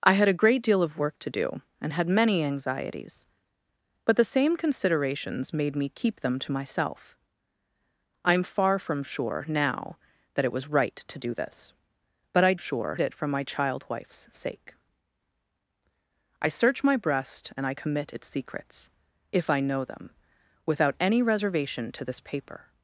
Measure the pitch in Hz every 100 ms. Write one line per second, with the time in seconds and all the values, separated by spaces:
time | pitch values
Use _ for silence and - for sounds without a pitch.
0 | 190 196 202 180 220 254 226 196 165 151
1 | 147 _ - 101 80 - _ _ 156 151
2 | 170 196 226 190 147 139 135 131 - -
3 | - - _ _ _ _ _ _ _ _
4 | - 220 226 262 285 339 320 - 185 160
5 | 139 143 - - 135 151 147 143 139 -
6 | 226 - 127 127 - 135 139 - 151 -
7 | - _ _ _ _ _ _ _ _ _
8 | _ _ 175 180 180 - 190 190 - 147
9 | 139 - 117 80 160 151 143 - - -
10 | _ _ _ - 131 127 143 147 113 -
11 | - 127 120 120 65 - - _ _ _
12 | _ _ _ 175 185 185 - 123 78 -
13 | 147 - 147 139 139 - 139 131 - 117
14 | - - - - - - - _ _ _
15 | _ _ _ _ _ _ _ _ _ _
16 | _ _ _ _ 156 - 233 262 277 269
17 | 165 135 131 - - - 135 135 156 147
18 | - - - 143 - - - - - _
19 | _ _ _ 185 165 139 139 135 127 -
20 | - _ _ _ _ _ - 151 143 -
21 | 185 233 233 214 202 170 139 - 113 -
22 | 127 127 - 143 - - - _